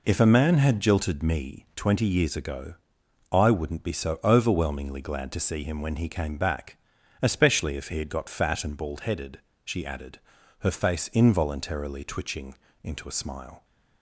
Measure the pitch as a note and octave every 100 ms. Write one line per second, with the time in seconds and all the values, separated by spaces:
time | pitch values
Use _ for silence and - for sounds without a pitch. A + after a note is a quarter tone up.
0 | - G2 A2+ A#2+ D3+ E3 C#3 G#2+ G#2+ G2+
1 | - D2+ D#2+ D#2+ C2+ - _ - G2+ G#2
2 | A2 F2+ D#2 D#2+ C#2+ C2+ C#2+ E2 _ _
3 | _ _ _ F#2 A2 G2 D2+ D#2+ - -
4 | E2+ D#2+ G#2 A#2+ A#2 F2 D#2 C#2+ C#2 C#2
5 | C#2+ C#2+ C2 F2 - D#2 D2 D#2 D#2 D2+
6 | E2 - D#2 D2+ F#2 C#2 - - _ _
7 | _ _ B2+ - D3+ - D#2 C#2 - D#2+
8 | D#2 D#2+ - - E2 D#2 D2+ D2 D2+ D2
9 | - F#2+ C#2 C2+ _ _ - F#2 C#2+ C2
10 | C2 - _ _ _ _ F#2+ - F#2+ F2
11 | - A2+ A#2+ F#2 D2+ C#2+ - D2+ C#2+ C#2
12 | C#2+ - - D2+ C2+ - _ _ - D2
13 | C#2+ - - C2+ C2 - _ _ _ _